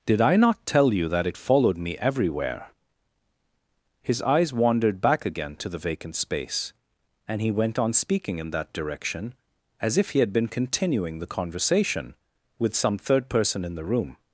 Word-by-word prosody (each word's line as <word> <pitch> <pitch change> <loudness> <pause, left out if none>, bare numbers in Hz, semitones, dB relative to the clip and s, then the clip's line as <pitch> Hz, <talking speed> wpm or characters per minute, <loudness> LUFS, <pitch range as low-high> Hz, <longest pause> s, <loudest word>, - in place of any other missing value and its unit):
"Did 110 -1 +3
I 135 +10 +6
not 230 0 +4
tell 140 -5 +4
you 85 -4 0
that 85 +1 0
it 90 0 -4
followed 130 -7 +3
me 85 0 -6
everywhere?" - - -2 1.3
His 125 - -1
eyes 155 +3 +3
wandered 115 -4 +2
back - - +2
again 75 -1 -6
to - - -6
the - - -7
vacant - - -6
space, - - -2 0.6
and 110 0 -4
he 110 - +1
went 110 +1 -1
on 115 0 +1
speaking 185 - +1
in 80 0 -7
that 80 -1 -5
direction 80 +8 -6 0.5
as 110 - 0
if 200 -4 +2
he 150 - -1
had 100 - +3
been 115 +1 +1
continuing 125 - -1
the 85 - -8
conversation 95 - 0 0.4
with 115 -2 -1
some 100 -2 +2
third 135 +4 +1
person 105 -5 +1
in 85 0 -7
the 80 -1 -8
room. 110 - -2
110 Hz, 175 wpm, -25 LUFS, 85-130 Hz, 1.3 s, I